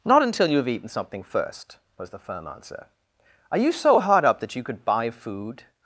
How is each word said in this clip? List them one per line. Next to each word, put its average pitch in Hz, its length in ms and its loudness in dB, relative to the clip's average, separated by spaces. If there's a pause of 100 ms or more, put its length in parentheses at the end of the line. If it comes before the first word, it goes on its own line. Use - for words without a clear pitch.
"Not 285 200 6
until 220 260 0
you 147 80 4
have 127 100 2
eaten 117 220 -6
something 98 340 -8
first," - 540 -6 (200)
was 92 120 -12
the 101 100 -18
firm 87 280 -12
answer. - 400 -16 (640)
"Are 160 60 -2
you 262 140 0
so 302 280 4
hard 190 260 2
up 117 140 4
that - 160 -10
you 127 80 -6
could 117 200 -10
buy 113 260 0
food?" 110 540 -12 (220)